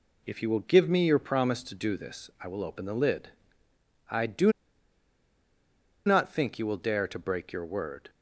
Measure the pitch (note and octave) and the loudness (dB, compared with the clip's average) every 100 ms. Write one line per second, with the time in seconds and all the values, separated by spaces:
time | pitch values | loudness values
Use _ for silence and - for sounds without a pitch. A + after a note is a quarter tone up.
0 | _ _ - G#2+ A2+ A2 F#2 F3+ D#3+ F3+ | _ _ -14 -6 -2 -2 6 6 6 2
1 | E3+ D3 - C3+ B2+ A#2+ - F#2+ G#2+ F2+ | 4 2 2 0 0 -2 -8 -4 -4 -4
2 | D2 - - _ F#2 G2 F2 - F#2+ A2 | -8 -14 -20 _ -10 -6 -6 -6 -6 0
3 | C#3 E2 - _ _ _ _ _ _ _ | 0 -2 -8 _ _ _ _ _ _ _
4 | - A2+ A2+ G2 G3 - _ _ _ _ | -8 -4 -4 2 2 2 _ _ _ _
5 | _ _ _ _ _ _ _ _ _ _ | _ _ _ _ _ _ _ _ _ _
6 | G#3 G3 - - C#3 - G#2+ G2+ A2+ G#2 | 4 4 2 -4 -4 -2 -4 -2 -2 -2
7 | G2 F#2 F2 F2+ - F#2 E2 G2 D#2 C#2 | -2 -6 -4 -4 -4 -8 -6 -6 -6 -10
8 | - _ | -16 _